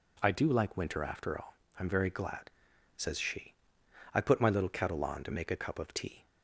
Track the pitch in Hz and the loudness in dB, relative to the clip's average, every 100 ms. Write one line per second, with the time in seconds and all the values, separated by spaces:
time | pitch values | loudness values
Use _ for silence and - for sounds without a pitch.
0 | _ - 104 98 151 120 104 - 80 78 | _ 0 0 2 2 4 2 -2 -4 -2
1 | 73 - - 78 - _ _ - 92 95 | -4 -4 -6 -6 -10 _ _ -8 0 2
2 | 92 - 98 - - _ _ _ _ - | 0 -2 -6 -6 -14 _ _ _ _ -8
3 | - 73 - - - _ _ _ _ - | -6 -4 -4 -6 -12 _ _ _ _ -20
4 | - 104 - 139 113 101 92 - 107 78 | -2 -2 4 6 8 6 0 0 -2 0
5 | 69 73 - 85 82 92 - - 80 - | -2 -4 -6 -6 -4 -4 -4 -6 -6 -6
6 | - - _ _ | -8 -12 _ _